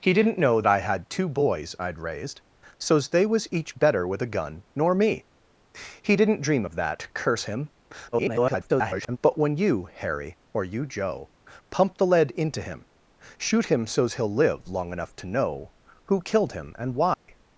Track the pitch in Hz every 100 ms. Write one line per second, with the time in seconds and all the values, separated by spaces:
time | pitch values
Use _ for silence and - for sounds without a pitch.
0 | 190 185 220 196 143 113 104 101 104 98
1 | 87 - 185 131 143 85 76 - 90 80
2 | 82 76 123 - _ _ - _ - 156
3 | 135 170 208 220 - 165 156 - 151 107
4 | 90 98 120 101 76 82 - 135 165 185
5 | 214 - _ _ _ _ _ - - -
6 | - 196 214 214 143 143 90 82 80 78
7 | - - - 113 - 110 151 _ _ -
8 | - 117 131 117 123 92 - 139 110 95
9 | - 123 - - 147 147 208 113 87 -
10 | 95 73 71 - _ 113 92 110 143 104
11 | 98 67 69 _ - - _ - 190 -
12 | 185 175 151 - 156 - 90 65 _ _
13 | _ _ - - - 220 - 135 110 -
14 | 120 - 110 107 151 71 87 92 87 87
15 | 80 - 90 117 101 69 69 _ _ _
16 | - 196 - 220 185 92 73 - 127 123
17 | 180 - _ _ _